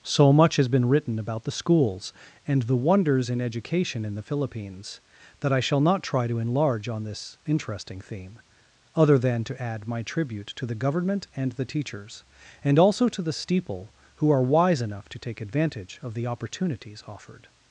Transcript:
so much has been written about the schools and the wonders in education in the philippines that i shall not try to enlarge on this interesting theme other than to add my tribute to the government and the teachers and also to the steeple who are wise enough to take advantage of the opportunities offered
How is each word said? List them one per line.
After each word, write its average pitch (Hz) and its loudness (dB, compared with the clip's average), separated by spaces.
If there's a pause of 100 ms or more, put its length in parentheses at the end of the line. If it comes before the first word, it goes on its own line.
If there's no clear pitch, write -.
so 143 6
much 156 6
has 139 4
been 123 2
written 123 2
about 110 -6
the - -6
schools 120 2 (360)
and 139 2
the 120 0
wonders 139 2
in 123 -2
education 123 -4
in 107 -6
the 107 -8
philippines 104 -8 (420)
that 135 2
i 131 4
shall 139 2
not 170 4
try 127 0
to 117 -2
enlarge 120 0
on 110 -6
this - -12
interesting 107 -4
theme 98 -14 (540)
other 147 6
than 120 0
to 123 -8
add 113 -6
my 117 -4
tribute 113 -6
to - -8
the 117 -6
government 175 -2
and 131 -2
the 127 -6
teachers 113 -8 (400)
and 143 6
also 208 6
to - -6
the 160 -4
steeple 107 -4 (220)
who 151 2
are 131 4
wise 156 4
enough 101 -6
to 120 -12
take 113 -10
advantage 120 -4
of 117 -10
the 117 -4
opportunities 120 -6
offered - -18 (220)